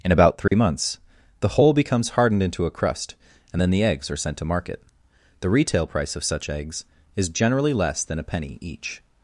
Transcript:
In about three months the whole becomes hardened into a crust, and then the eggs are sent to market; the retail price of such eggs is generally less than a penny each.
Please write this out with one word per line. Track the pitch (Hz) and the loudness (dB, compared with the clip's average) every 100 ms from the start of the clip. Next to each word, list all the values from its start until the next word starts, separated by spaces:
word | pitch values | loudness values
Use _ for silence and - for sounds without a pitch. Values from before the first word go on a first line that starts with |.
In | 90 | 4
about | 90 85 - | 6 6 4
three | 98 | 0
months | 101 107 69 - - - _ _ _ | 2 2 0 -6 -8 -18 _ _ _
the | 104 | -2
whole | - 147 | 4 4
becomes | 147 143 120 117 | 4 0 -2 0
hardened | - 120 104 | 2 4 4
into | 92 - 82 | 0 0 -4
a | |
crust, | - 92 - - - _ _ _ | -2 -4 -4 -12 -16 _ _ _
and | 87 | 0
then | 90 | 2
the | 95 | 2
eggs | 110 73 - | 2 -2 -6
are | 73 | -6
sent | 78 73 | -6 -6
to | 80 | -4
market; | 87 - - _ _ _ _ _ _ | -4 -4 -14 _ _ _ _ _ _
the | 92 | 0
retail | 120 156 87 80 | 2 2 0 -2
price | 76 73 - | -4 -4 -6
of | |
such | - 76 - | -6 -6 -6
eggs | 73 76 - - _ _ - | -8 -8 -12 -16 _ _ -4
is | 90 | -4
generally | 82 113 131 147 | 0 0 2 0
less | 123 82 - - | 0 -2 -2 -6
than | 78 | -6
a | |
penny | 76 90 71 - | -4 -6 -8 -10
each. | 87 - - - _ _ | -12 -12 -14 -14 _ _